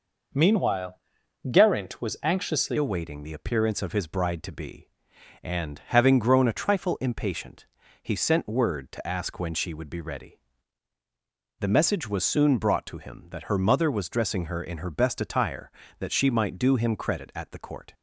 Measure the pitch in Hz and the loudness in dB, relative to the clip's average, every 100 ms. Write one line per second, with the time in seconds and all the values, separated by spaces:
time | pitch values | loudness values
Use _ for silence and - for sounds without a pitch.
0 | _ _ _ 135 170 214 120 95 92 - | _ _ _ 2 4 4 2 0 -4 -10
1 | _ _ _ _ 131 117 214 123 95 - | _ _ _ _ 2 6 6 4 -4 -6
2 | 113 - 151 185 - 147 - 160 139 92 | -6 -2 0 0 -2 -4 -2 -2 0 -2
3 | 78 73 73 78 - 117 110 104 92 104 | -4 -8 -8 -8 -2 2 2 0 -2 -2
4 | 82 95 90 87 - 73 73 - - _ | -2 -2 -2 -2 -8 -8 -10 -12 -20 _
5 | _ _ - - - 87 78 71 - 120 | _ _ -20 -12 -6 -4 -4 -8 2 4
6 | 127 131 107 131 123 - - 202 - - | 6 6 6 4 4 0 0 0 0 -2
7 | 131 - 110 87 - - - _ _ _ | -2 -2 -2 -4 -10 -18 -20 _ _ _
8 | - 101 - 160 - 113 110 76 65 - | -4 -2 2 0 2 0 0 0 -8 -10
9 | - 90 - - 85 80 85 78 76 85 | -6 -4 -6 -4 -4 -2 -4 -6 -6 -8
10 | 78 69 - _ _ _ _ _ _ _ | -6 -10 -12 _ _ _ _ _ _ _
11 | _ _ _ _ _ _ 101 117 165 196 | _ _ _ _ _ _ 2 2 2 -2
12 | 104 98 - 147 147 123 107 90 - 80 | -2 -2 0 2 4 4 2 0 -4 -12
13 | - 57 85 80 - 98 95 135 160 113 | -12 -14 -12 -12 -2 2 4 4 2 0
14 | 92 120 113 95 80 85 80 82 85 73 | -2 -2 -2 -2 -2 -6 -6 -6 -6 0
15 | 127 - - 131 101 73 - - - _ | 0 0 -4 -2 -2 -4 -14 -20 -20 _
16 | - - 135 117 101 90 127 131 117 110 | -4 0 2 2 0 2 2 2 2 0
17 | - 80 69 - 82 - - 80 - _ | -2 -4 -6 -10 -12 -14 -12 -12 -12 _